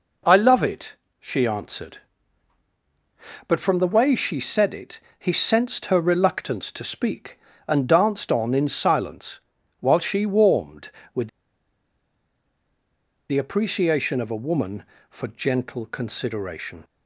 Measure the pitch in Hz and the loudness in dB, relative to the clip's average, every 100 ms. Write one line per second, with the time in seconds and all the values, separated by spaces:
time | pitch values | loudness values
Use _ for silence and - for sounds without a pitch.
0 | _ _ 190 190 226 254 139 80 - - | _ _ 6 6 8 4 2 -4 -14 -20
1 | _ _ - 143 117 104 82 - 78 - | _ _ -4 0 0 0 -6 -12 -12 -16
2 | _ _ _ _ _ _ _ _ _ _ | _ _ _ _ _ _ _ _ _ _
3 | _ _ - - - 165 - 180 180 214 | _ _ -20 -20 -2 0 2 2 2 4
4 | 277 254 - 147 - - 202 82 - - | 4 2 -2 -6 -4 0 0 -2 -14 -20
5 | _ _ - 165 - 226 240 - - 185 | _ _ -2 0 2 0 0 -6 0 2
6 | 165 175 185 - - 110 - - - - | 2 2 2 0 -6 -6 -6 -8 -10 -4
7 | 233 - - - _ _ - 147 131 165 | -4 -4 -12 -20 _ _ -2 -2 4 4
8 | 208 202 - 123 117 131 143 - 185 147 | 4 0 -2 0 2 0 0 0 2 2
9 | 87 73 - - _ _ _ _ 127 170 | -2 -10 -16 -16 _ _ _ _ 2 2
10 | - 196 208 202 214 131 73 76 - - | 2 -2 0 4 4 4 -2 -16 -20 -20
11 | - 131 113 _ _ _ _ _ _ _ | -8 -6 -6 _ _ _ _ _ _ _
12 | _ _ _ _ _ _ _ _ _ _ | _ _ _ _ _ _ _ _ _ _
13 | _ _ _ 139 135 202 220 - 170 151 | _ _ _ -2 0 -2 -2 0 0 0
14 | - 131 113 110 131 165 95 104 - _ | 0 -4 -4 -6 -2 -2 -2 -6 -14 _
15 | _ - 117 - 139 127 123 123 110 - | _ -10 -10 -4 -2 -2 -4 -10 -10 -8
16 | 117 - 123 110 92 80 - 82 - _ | -8 -6 -6 -6 -8 -10 -12 -16 -20 _